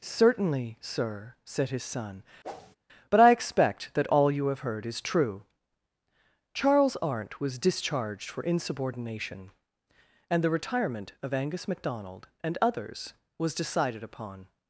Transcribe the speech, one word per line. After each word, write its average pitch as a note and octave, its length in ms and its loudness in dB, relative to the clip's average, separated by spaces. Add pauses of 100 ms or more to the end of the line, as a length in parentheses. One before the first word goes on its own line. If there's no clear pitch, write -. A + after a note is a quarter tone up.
"Certainly, D#3+ 760 2
Sir," A2 540 -6 (100)
said - 240 -2
his C3 140 -4
son, G2+ 400 -10 (840)
"but G#3 100 6
I A#3 120 12
expect - 640 2
that D3 120 2
all C#3+ 240 6
you C#3+ 160 -2
have C#3 140 -2
heard A2 240 -6
is A2+ 160 -6
true. A2 420 0 (1120)
Charles C#4 480 4
Arndt A#2 400 -4
was C3 180 -2
discharged A#2 720 -2
for - 160 -8
insubordination, B2 1040 -4 (800)
and E3+ 140 2
the E3 60 2
retirement D#3+ 720 -2
of C#3 140 -4
Angus D3 340 -4
MacDonald, G#2+ 600 -6 (160)
and E3 180 -4
others, A3 520 -4 (260)
was D#3+ 160 -2
decided C3 480 -2
upon." G2 440 -12 (220)